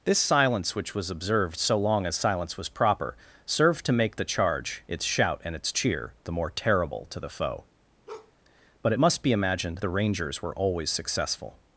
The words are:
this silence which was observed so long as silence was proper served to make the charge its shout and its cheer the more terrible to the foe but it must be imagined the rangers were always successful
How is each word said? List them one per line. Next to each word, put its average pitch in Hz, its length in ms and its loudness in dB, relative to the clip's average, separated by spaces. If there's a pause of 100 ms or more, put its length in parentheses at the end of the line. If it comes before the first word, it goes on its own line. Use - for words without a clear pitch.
this 196 140 2
silence 131 580 2
which 98 200 -4
was 95 160 -2
observed 90 460 0
so 117 200 2
long 104 300 2
as 82 80 -2
silence 90 420 -2
was 92 120 -8
proper 104 460 0 (300)
served 160 400 2
to 143 60 2
make 117 240 2
the 98 100 -2
charge 80 600 -2
its - 180 -6
shout 95 380 0
and 82 140 -6
its - 160 -6
cheer 73 400 -2 (100)
the - 80 -8
more 82 200 -2
terrible 85 600 0
to - 80 -10
the 76 100 -6
foe 69 360 -4 (1200)
but 110 80 4
it 110 80 2
must 160 260 2
be 135 80 2
imagined 92 480 0
the 95 140 -2
rangers 90 500 0
were 87 140 -6
always 87 360 0
successful - 680 -6 (180)